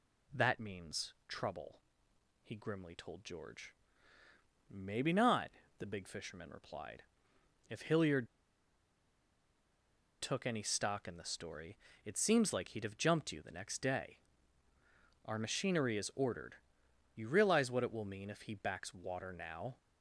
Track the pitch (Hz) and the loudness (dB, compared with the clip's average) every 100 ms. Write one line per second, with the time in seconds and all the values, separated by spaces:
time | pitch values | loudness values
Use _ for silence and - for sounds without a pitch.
0 | _ _ _ 131 123 - 107 92 80 - | _ _ _ 2 2 4 -4 -8 -6 -6
1 | - - - - 113 87 71 - _ _ | -6 -12 -10 -2 -2 -2 -10 -14 _ _
2 | _ _ _ _ - 107 113 98 87 85 | _ _ _ _ -12 -8 -6 -6 -8 -12
3 | - 87 - 85 60 - - _ _ _ | -12 -12 -10 -10 -10 -14 -16 _ _ _
4 | - - - - _ _ _ 98 95 107 | -20 -20 -20 -20 _ _ _ -10 -2 0
5 | 151 180 240 151 82 - _ _ 101 104 | 2 6 6 4 0 -12 _ _ -6 -6
6 | 92 104 - 92 80 - - 73 65 57 | -6 -10 -10 -10 -12 -12 -12 -10 -10 -12
7 | - _ _ _ _ _ _ 113 - 160 | -18 _ _ _ _ _ _ -10 2 4
8 | 156 139 117 _ _ _ _ _ _ _ | 6 4 0 _ _ _ _ _ _ _
9 | _ _ _ _ _ _ _ _ _ _ | _ _ _ _ _ _ _ _ _ _
10 | _ _ - 135 127 110 101 - 107 101 | _ _ -4 -2 0 -2 0 2 2 0
11 | - 87 - - 85 78 82 - - - | -6 -10 -8 -6 -6 -8 -10 -14 -20 -12
12 | 107 - - 233 214 98 87 113 107 107 | -6 0 4 6 6 2 -2 -4 -6 2
13 | 156 165 - 78 - 85 101 - 131 127 | 4 4 2 -8 -8 -10 -8 -2 0 0
14 | - - _ _ _ _ _ _ _ - | -2 -14 _ _ _ _ _ _ _ -20
15 | - _ - 110 110 - 196 175 127 104 | -20 _ -6 -4 0 2 4 4 4 2
16 | 95 - 131 90 62 - _ _ _ _ | -2 0 0 0 -8 -14 _ _ _ _
17 | _ - 110 170 208 165 123 127 123 113 | _ -10 2 6 8 8 6 2 2 0
18 | 101 98 101 101 - 104 101 92 - 95 | -4 -4 -6 -8 -8 -4 -2 -2 -6 -8
19 | 92 90 92 87 82 80 110 131 _ _ | -6 -4 -6 -8 -8 -6 -8 -8 _ _